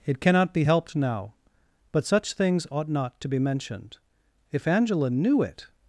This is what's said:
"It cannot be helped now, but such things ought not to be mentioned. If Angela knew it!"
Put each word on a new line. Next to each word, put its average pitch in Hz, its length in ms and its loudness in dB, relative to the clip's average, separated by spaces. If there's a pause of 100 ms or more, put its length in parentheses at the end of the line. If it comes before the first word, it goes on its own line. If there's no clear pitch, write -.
"It - 160 -4
cannot 180 320 2
be 160 120 0
helped 160 340 0
now, 113 380 -2 (580)
but 156 140 0
such - 260 0
things 180 400 0
ought 151 160 -4
not 139 320 -4
to - 80 -10
be 131 120 -2
mentioned. 135 580 -4 (520)
If - 160 -6
Angela 175 440 2
knew 196 320 2
it!" - 260 -6 (200)